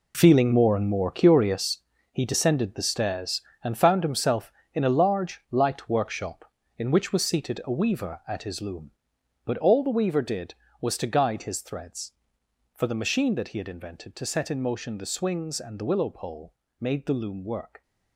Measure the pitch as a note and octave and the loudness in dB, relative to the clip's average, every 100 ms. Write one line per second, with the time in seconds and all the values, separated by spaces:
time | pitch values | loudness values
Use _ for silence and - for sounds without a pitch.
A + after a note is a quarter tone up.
0 | _ - F3 C#3 B2 A#2+ A#2 G2+ G2+ G2+ | _ 6 8 8 6 6 4 4 0 0
1 | F#2 - F3 D#3 G#2 F#2+ - - _ _ | -2 4 6 8 4 0 -4 -8 _ _
2 | _ - B2 - E3 D3 A2 - - - | _ -6 -2 0 2 2 -2 -4 -6 -2
3 | G#2+ F#2 F#2 - _ _ A#2+ A#2 E3+ F#3+ | -2 -2 -6 -8 _ _ -8 4 4 4
4 | E3 C3+ C#3+ A#2 - _ _ D3 C3+ C3 | 0 0 0 0 -4 _ _ -2 2 4
5 | F#3+ G3 F#3 - _ A#2+ C#3 C3+ - A2+ | 4 2 -4 -10 _ 0 0 -2 -2 -2
6 | G#2 - F2+ - - _ _ - A#2+ E3 | -2 -6 -8 -10 -20 _ _ -6 0 0
7 | - F#3 - E3 - A2+ - B2+ A3+ E3+ | 2 -2 0 -2 -4 -8 -4 -2 0 -2
8 | F2+ D#2+ - G2 G#2+ F2+ G#2 F2 D2 _ | -6 -10 -8 -8 -8 -8 -8 -8 -12 _
9 | _ _ _ _ - B2 E3 B3+ C#4 A3+ | _ _ _ _ -6 0 4 4 2 0
10 | G#3 D3 A#2+ G2+ E2+ - _ _ A#2+ - | 2 0 -2 -6 -6 -16 _ _ -4 -2
11 | A#2+ C#3+ C3 A2 - F#2 - F#2 E2+ - | 0 2 0 -2 -6 -10 -10 -12 -12 -14
12 | - _ _ _ _ _ _ _ A#2 A2+ | -16 _ _ _ _ _ _ _ -4 -2
13 | G#2+ - C#4 D#3+ G2+ A2 G2 F2 E2+ F2 | -2 0 0 -2 -4 -8 -8 -10 -14 -14
14 | - - C3 D#3+ C#3 C#3 B2+ A#2 - G#2 | -18 -10 -6 -4 -4 -4 -4 -4 -8 -8
15 | G2 - F#3 F3 D#3+ C#3+ - G#2+ A2 G3 | -8 -4 -4 -4 -6 -8 -10 -6 -2 -2
16 | C3+ - F2+ D#2 E2 _ _ _ B2 C#3+ | -2 -6 -12 -12 -18 _ _ _ -4 -4
17 | C#3 C3 G#2+ G2 F#2+ A2 - - _ _ | -2 -2 -2 -6 -6 -8 -8 -20 _ _
18 | _ | _